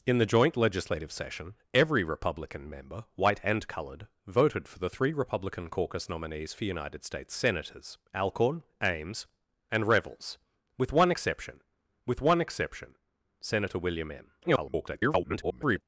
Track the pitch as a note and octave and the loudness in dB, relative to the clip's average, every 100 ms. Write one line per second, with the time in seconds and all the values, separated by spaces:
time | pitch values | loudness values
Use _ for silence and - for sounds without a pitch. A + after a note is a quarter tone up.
0 | - B2 A2 A#2 A#2+ A#2+ A2+ F#2 - E2 | 2 4 6 6 4 4 2 2 -2 -4
1 | D#2 - C2+ - E2 - _ B2+ D#3 C3+ | -4 -8 -10 -10 -12 -16 _ 4 4 4
2 | D#2+ D2+ F2+ D2+ D2 D2+ D2 C#2 C2+ F#2 | 2 0 -2 -2 -8 -10 -10 -14 -12 -14
3 | - - F#2+ G#2 F#2+ G#2+ - - C#2+ D2 | -14 2 2 2 0 -2 -4 -8 -10 -12
4 | G#2 _ - F#2+ D3 G2+ - - F2+ - | -18 _ -2 2 2 2 -8 -8 -6 0
5 | C3+ D3+ B2 G#2+ F#2+ - E2+ - E2 F2+ | -2 0 -2 -4 -4 -8 -6 -4 -4 -4
6 | - E2 D#2+ D#2 D#2 - G#2 F2 D2 - | -6 -6 -6 -6 -8 -6 -4 -4 -6 -10
7 | - C#2 C2+ - B2 F2 - - - - | -10 -10 -8 0 0 0 -6 -14 -16 -18
8 | _ F#2+ F#2+ - A#2+ E3 _ _ G2+ E2 | _ -2 -2 2 2 2 _ _ -2 0
9 | D#2+ G#2+ - _ _ _ _ A2+ G#2+ G#2+ | -6 -10 -12 _ _ _ _ 0 4 4
10 | G#2+ - - - _ _ _ - C3 C#3 | 2 -12 -12 -14 _ _ _ -4 0 4
11 | F3+ F3 - D2+ - - _ _ _ _ | 4 2 -2 -4 -8 -16 _ _ _ _
12 | - B2 C#3 E3+ E3+ - - - - _ | -4 2 4 4 2 -2 -4 -6 -16 _
13 | _ _ _ _ - G#2+ G2+ F#2 F2 E2 | _ _ _ _ -2 0 0 0 0 -2
14 | D#2 C#2+ - _ F3 D#3 D2+ D#2+ - D2 | -6 -10 -16 _ 2 2 2 -4 -4 -2
15 | - F#2 F2 - F2 F#2 C#3+ F#2+ | 0 0 0 -2 -2 -2 0 0